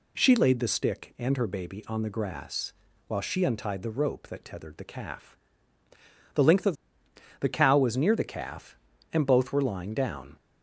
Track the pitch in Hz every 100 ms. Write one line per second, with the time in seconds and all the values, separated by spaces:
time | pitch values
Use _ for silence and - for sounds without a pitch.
0 | _ - - 240 139 123 117 - 120 95
1 | - - 123 131 110 95 87 98 - 110
2 | 107 107 101 76 73 - - _ _ _
3 | _ 104 - 185 170 110 107 95 110 110
4 | 147 71 - - - 85 80 80 92 -
5 | 95 - - _ _ _ _ _ _ _
6 | _ _ _ - 139 185 202 - _ _
7 | _ - - - 135 - 143 143 127 117
8 | 165 226 - - 65 78 - - _ _
9 | _ 165 139 127 127 143 135 95 92 110
10 | 117 71 69 73 _ _